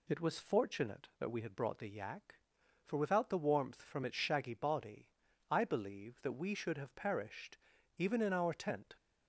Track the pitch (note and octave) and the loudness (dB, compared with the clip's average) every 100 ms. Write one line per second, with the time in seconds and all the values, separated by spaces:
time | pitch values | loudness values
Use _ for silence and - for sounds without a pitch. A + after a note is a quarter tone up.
0 | - D3+ E3 - - G3+ B3 - A#2 G2 | -2 0 0 -2 4 4 4 0 -2 -4
1 | - _ A2+ A#2 A2+ G2 A2+ - A2 G#2 | -16 _ -2 -2 -6 -2 -2 -2 -8 -8
2 | G2 F3 - - _ _ _ _ - D3 | -8 -8 -14 -20 _ _ _ _ -6 -2
3 | D3 G3+ B3+ F#3 D3 D3 C3 - - C#3+ | 4 2 4 2 4 4 2 -6 -8 -4
4 | B2+ - - D3 B2+ A2+ D3 D3+ A2 G#2+ | -2 -2 2 0 0 -2 0 0 -4 -14
5 | - _ _ _ _ D#3+ A#3 C3 G2 G2+ | -20 _ _ _ _ 2 2 0 -2 -8
6 | G#2+ A#2+ C#3 B2 F#3 G#3 - C#3+ C#3 - | -12 -6 -4 -2 -4 -2 -2 -4 -6 -4
7 | G3+ D#3+ G#2+ - - - _ - _ - | -2 0 -2 -10 -14 -16 _ -20 _ -2
8 | F3+ A#3 G#3+ F3+ F3 D#3 - G2+ - - | 2 4 2 4 2 0 -2 -4 -8 -20
9 | _ _ | _ _